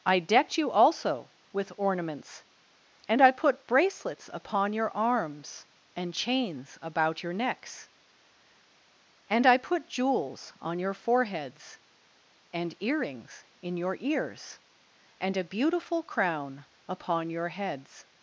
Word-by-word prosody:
I 185 0 +6
decked 220 - +4
you 315 - +1
also 315 - +4 0.2
with 200 0 -3
ornaments, 175 -7 -3 0.6
and 225 +6 +4
I 260 - +12
put 265 0 +1
bracelets 370 - +1
upon 200 0 -1
your 220 0 0
arms, 210 - -1 0.3
and 175 -1 -5
chains 185 - -2
about 160 0 0
your 175 0 -5
necks. 240 +7 -4 1.4
And 230 +5 +3
I 250 -1 +10
put 335 +4 -3
jewels 255 - -2
on 170 +2 -5
your 195 +2 -2
foreheads, 200 - -2 0.7
and 170 -1 -4
earrings 200 - -4 0.2
in 180 -1 -5
your 185 +2 -2
ears, 290 +5 -4 0.6
and 190 +1 -2
a 185 - 0
beautiful 330 - -1
crown 145 - -2 0.2
upon 170 -2 -3
your 170 +1 -3
heads.' 180 -8 -7
195 Hz, 120 wpm, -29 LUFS, 170-255 Hz, 1.4 s, I